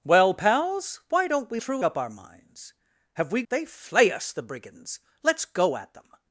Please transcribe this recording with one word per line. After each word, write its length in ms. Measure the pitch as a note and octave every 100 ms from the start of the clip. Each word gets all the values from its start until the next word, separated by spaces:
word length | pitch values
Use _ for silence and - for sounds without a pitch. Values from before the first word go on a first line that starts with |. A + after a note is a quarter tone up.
"Well, 300 | C#3 F3 F#3+
pals, 680 | F#3 G3+ B3+ F4 G4 - - _
why 180 | E4+
don't 260 | F#4 D4 A#3+
we 80 | A#3
through 280 | A#3+ C4+
up 140 | F3 C#3
our 120 | A#2+
minds? 640 | G#2 E2+ F2+ _ - - _ _ _ _
Have 180 | - D#3
we? 100 | A3+ A#3
They 160 | C4+
flay 480 | D#4+ - - F#3+ G#3+
us, 180 | A#2 -
the 120 | -
brigands! 580 | A#2+ C3 G2+ - - - _ _
Let's 200 | D4+ D#4+
go 300 | - - F3+
at 180 | A#2+ G2
them." 220 | - _ _ _